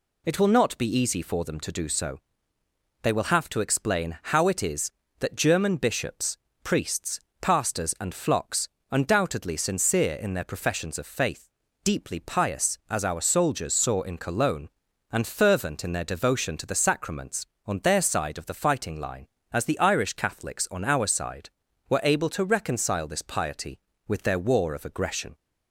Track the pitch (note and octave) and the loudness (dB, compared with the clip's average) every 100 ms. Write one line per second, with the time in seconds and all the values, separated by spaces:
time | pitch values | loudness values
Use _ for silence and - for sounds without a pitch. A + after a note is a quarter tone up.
0 | _ _ - D#3 G3 A#3 G#3+ - A#2 B2 | _ _ -6 4 6 6 4 2 0 2
1 | B2 F2+ D#2+ F2 E2+ D#2 - E2+ D#2 - | 2 0 -2 -4 -2 -6 -6 -6 -2 -2
2 | D#2 C2+ _ _ _ _ _ _ _ _ | -4 -8 _ _ _ _ _ _ _ _
3 | A#2 A2 - F3 - A#2 G2+ - G#2+ F2 | 0 0 2 0 0 -4 0 0 0 0
4 | E2 E2 - D#3 F#3 F#3 F2+ D2 - _ | -2 -8 0 2 2 0 -2 -4 -6 _
5 | _ _ - - D3 F3+ G3+ E3+ A#2+ - | _ _ -6 2 4 4 4 2 0 -2
6 | - _ - - _ _ - E3 - - | -6 _ -6 -6 _ _ 0 0 0 -4
7 | - - _ _ - E3+ A#2+ - E2 - | -4 -8 _ _ 2 2 2 -2 -4 -4
8 | F#2+ - - A#2+ - - - _ _ C3+ | -6 -4 2 2 2 -4 -4 _ _ 0
9 | C3+ G#3 F#3 G#2 F2+ D#2 - F#2+ - F#3 | 4 2 2 -2 -4 -4 -2 0 2 2
10 | A2+ D2+ G2+ F#2 E2+ G2 - - E2 D2 | 2 -2 -4 -4 -6 -2 -2 -2 -8 -8
11 | D2+ - B2 D#2 _ _ _ _ G3 G3+ | -10 -2 -2 -2 _ _ _ _ 0 0
12 | - E2+ - - D#3+ - - - _ A2 | -2 -8 -2 0 0 0 -4 -4 _ -2
13 | G2 E2+ - F3 E3+ A2+ C#2+ - - G2 | 0 0 2 4 2 0 -2 0 2 2
14 | F#2 E2+ - F2+ C#3 D#2 D2+ _ _ _ | 0 -6 -4 0 0 0 -8 _ _ _
15 | _ A#2 A2+ - G#3 G3 E2 D2 F2+ F2 | _ -2 -2 4 4 4 0 -6 -4 -4
16 | E2+ F2 B2+ C3 - D#2 - F#2+ - - | -2 0 2 2 -2 -6 -4 0 2 0
17 | - D2 C2+ - - _ - G2+ F3 G3 | -6 -8 -8 -8 -8 _ -6 0 2 4
18 | - F#2+ D2+ D2+ E2 F2+ D3+ C#3 - D#2 | 2 0 -2 -6 -10 -2 0 0 -4 -8
19 | C2+ C2 C2+ _ _ A#2 - D3+ F3+ F#3 | -8 -10 -18 _ _ -2 0 2 4 4
20 | G2 - G2+ - D2 - - F2+ G#2 C#3+ | 0 -2 -4 -4 -12 -6 -6 -4 0 2
21 | G2+ - B1+ C2+ - _ _ _ _ C3+ | 2 0 -2 -10 -18 _ _ _ _ 2
22 | D3 D3 D#3+ - F#3+ A3 - A#2+ - F2+ | 4 2 0 -2 0 0 0 -2 0 0
23 | D2+ D#2 - - D#2 C#2+ D2+ C2 _ _ | -2 -8 -4 -4 -2 -4 -10 -12 _ _
24 | - G#2 - F#2 G2 B2 E2+ C#2+ D2 - | -4 0 2 2 4 2 2 -4 -8 -4
25 | F2+ - - D#2 _ _ _ | -4 -4 -8 -16 _ _ _